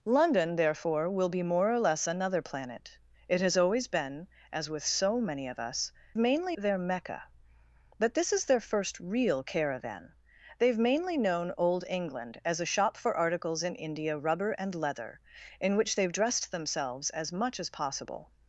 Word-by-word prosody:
London 225 - +4
therefore 160 +1 +1
will 185 -2 +1
be 180 0 -2
more 175 +5 +3
or 240 - +2
less 155 -8 +2
another 180 +1 0
planet. 135 -5 -10 0.3
It 180 - +3
has 185 -1 +4
always 200 +8 +4
been, 155 -1 -3 0.2
as 155 0 -3
with 155 -1 -6
so 200 +9 +3
many 145 - -3
of 125 - -9
us, 115 +2 -2 0.3
mainly 300 +10 +2
their 200 -7 0
Mecca, 180 0 -4 0.7
but 225 +2 +2
this 340 +5 +2
is 395 -2 +2
their 255 -4 +4
first 205 -4 -2
real 200 - 0
caravan; 130 - -3 0.5
they've 245 -1 +4
mainly 295 +9 +2
known 180 -5 +1
'old 175 +1 +2
England' 160 -11 -6
as 170 0 0
a 170 - -1
shop 200 - +3
for 235 - 0
articles 165 0 0
in 180 -1 -3
india 155 0 -4
rubber 160 +7 0
and 190 0 -4
leather, 145 -9 -5 0.4
in 195 +2 +2
which 220 0 +3
they've 185 -4 +1
dressed 225 +6 +2
themselves 145 -5 -2
as 160 -1 -4
much 240 +8 -2
as - - -3
possible. - - -6
180 Hz, 170 wpm, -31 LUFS, 155-215 Hz, 0.7 s, London